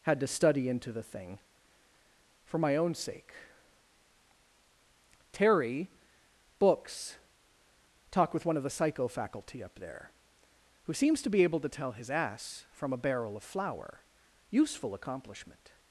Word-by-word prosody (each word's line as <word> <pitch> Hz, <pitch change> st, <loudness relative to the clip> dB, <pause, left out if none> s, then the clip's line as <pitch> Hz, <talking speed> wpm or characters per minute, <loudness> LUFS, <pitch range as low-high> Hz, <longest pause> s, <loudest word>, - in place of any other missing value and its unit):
Had 155 Hz, -4 st, +3 dB
to 135 Hz, -, -1 dB
study 140 Hz, -3 st, +4 dB
into 125 Hz, -1 st, -3 dB
the 115 Hz, -1 st, -7 dB
thing 95 Hz, -1 st, -13 dB, 1.0 s
for -, -, -4 dB
my 155 Hz, -3 st, +3 dB
own 165 Hz, +2 st, +2 dB
sake, -, -, -8 dB, 2.0 s
Terry: 180 Hz, -, +4 dB, 0.7 s
books, -, -, +2 dB, 0.9 s
talk 175 Hz, -5 st, +3 dB
with 160 Hz, -, -2 dB
one 165 Hz, -3 st, +1 dB
of 140 Hz, -, -3 dB
the 140 Hz, -, -3 dB
Psycho 155 Hz, -5 st, 0 dB
faculty -, -, -9 dB
up -, -, -17 dB
there -, -, -14 dB, 0.7 s
who 160 Hz, -, -4 dB
seems 285 Hz, -, +4 dB
to -, -, -2 dB
be 200 Hz, -3 st, +7 dB
able 165 Hz, -2 st, +3 dB
to 150 Hz, -, -4 dB
tell 135 Hz, -3 st, -6 dB
his 120 Hz, +1 st, -13 dB
ass 160 Hz, +3 st, -3 dB
from 145 Hz, -2 st, -5 dB
a 130 Hz, -, -2 dB
barrel 120 Hz, -5 st, -2 dB
of 105 Hz, -, -15 dB
flour, 195 Hz, -, -6 dB, 0.5 s
useful 290 Hz, +5 st, +1 dB
accomplishment. 125 Hz, -5 st, -12 dB
150 Hz, 140 wpm, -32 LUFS, 125-170 Hz, 2.0 s, be